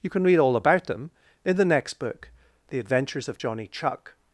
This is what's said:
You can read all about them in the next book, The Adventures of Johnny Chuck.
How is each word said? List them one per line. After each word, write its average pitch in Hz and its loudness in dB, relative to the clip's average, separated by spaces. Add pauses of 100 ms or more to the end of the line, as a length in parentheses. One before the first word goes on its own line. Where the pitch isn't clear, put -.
You 190 -8
can 185 -2
read 185 6
all 131 4
about 156 2
them 123 -10 (340)
in 185 0
the 196 2
next 156 0
book, - -10 (380)
The 135 -6
Adventures 131 -2
of 110 -12
Johnny 110 -8
Chuck. - -8 (180)